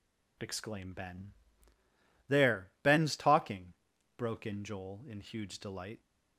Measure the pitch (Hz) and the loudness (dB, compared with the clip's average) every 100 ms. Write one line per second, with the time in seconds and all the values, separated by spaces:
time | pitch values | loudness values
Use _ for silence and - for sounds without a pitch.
0 | _ _ _ _ 113 - 110 104 92 90 | _ _ _ _ -8 -8 -8 -8 -10 -10
1 | 92 90 98 - _ _ - _ _ _ | -10 -10 -14 -18 _ _ -20 _ _ _
2 | _ _ - 143 131 101 92 _ 139 151 | _ _ 0 6 6 4 -6 _ 6 6
3 | 151 - 151 147 - 101 90 - _ _ | 4 2 6 6 4 -10 -10 -20 _ _
4 | _ - 117 110 113 101 101 101 92 101 | _ -6 -6 -4 -6 -6 -6 -8 -8 -12
5 | 151 104 - 113 98 - 104 95 92 120 | -12 -12 -8 -8 -8 -8 -8 -8 -10 -12
6 | _ _ _ | _ _ _